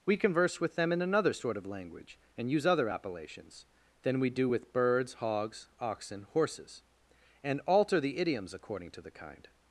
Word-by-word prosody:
We 195 +2 +4
converse 180 -4 +3
with 165 -1 -2
them 170 0 +2
in 175 +1 +2
another 200 +4 +3
sort 110 - -4
of 100 -1 -10
language, 95 -4 -12 0.2
and 120 +1 -4
use 155 +3 +1
other 180 -3 +4
appellations, - - -9 0.4
than 130 0 +1
we 130 -1 +2
do 130 +1 +1
with 120 -3 -1
birds, 125 0 +2
hogs, 110 -3 -4
oxen, 100 -1 -6
horses, 155 +9 -2 0.6
and 140 0 -2
alter 195 -1 +5
the 140 +3 -3
idioms 135 - -1
according - - -10
to - - -15
the - - -16
kind. - - -17
135 Hz, 180 wpm, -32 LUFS, 115-175 Hz, 0.6 s, alter